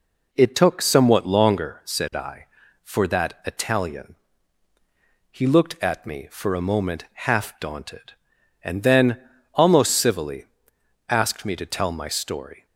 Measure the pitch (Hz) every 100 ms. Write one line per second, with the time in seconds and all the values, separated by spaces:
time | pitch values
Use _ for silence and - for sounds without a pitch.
0 | _ _ _ - 127 - 180 - - 139
1 | 123 107 92 101 107 95 76 - - -
2 | 76 71 69 69 _ _ _ _ - -
3 | 92 92 82 - - - - 110 87 71
4 | - - _ _ _ _ _ _ _ _
5 | _ _ _ - 131 160 160 - 92 80
6 | - 71 67 - 104 90 90 104 92 85
7 | - - - 113 - _ 78 76 - -
8 | - _ _ _ _ _ 87 92 123 131
9 | 127 120 _ _ _ - 170 165 123 -
10 | 127 92 73 69 - _ _ _ _ _
11 | - 120 104 - 110 85 85 - 95 82
12 | 73 - - 76 67 - _